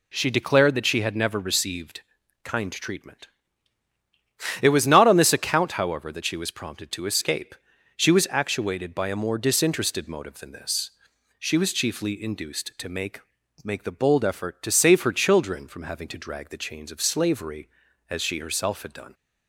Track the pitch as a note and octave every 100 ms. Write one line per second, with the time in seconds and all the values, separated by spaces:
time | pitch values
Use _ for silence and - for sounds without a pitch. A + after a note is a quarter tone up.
0 | _ - C#3 A#2 - C#3 C#3+ B2+ - B2
1 | G#2+ G#2+ A2+ G#2+ F#2 - G2 F2 D#2+ -
2 | _ _ _ _ - A#2 G2 - - F#2+
3 | - - - _ _ _ _ _ _ _
4 | _ _ _ _ - - C#3 C#3+ B2+ D#3+
5 | A3+ F3+ D#3+ C#3 - D#3 F3+ - F#2 D#2
6 | D#2 D#2 - E2+ E2 - E2+ D2 D#2 -
7 | F#2 - - D#3 - - _ _ _ -
8 | - F#3 - C3+ C#3 - G2+ F#2 F2+ E2+
9 | F#2+ G2+ A2 A2+ C3 C3 D#3+ D3+ G2+ -
10 | D#2+ D#2 C#2+ - C2+ C#2 - - - _
11 | _ _ _ _ - D#3+ F#3 - B2 -
12 | G#2 G2+ A2 G#2+ D#2 D2 - - F2+ F#2
13 | G2 - _ _ _ _ G#2+ G2+ - F2
14 | C3+ D3 G#2 - F2+ - - - D#3+ F3
15 | B2 - - G3 G2+ E2 C#2 F2 E2 E2
16 | E2 E2+ D#2+ D2 D2 E2 - D#2 D2+ D#2+
17 | - D3+ E3+ C#3+ D#2 D2+ - _ _ _
18 | _ E2+ - E2 E2 - G2 G2+ D#2 -
19 | - - _ _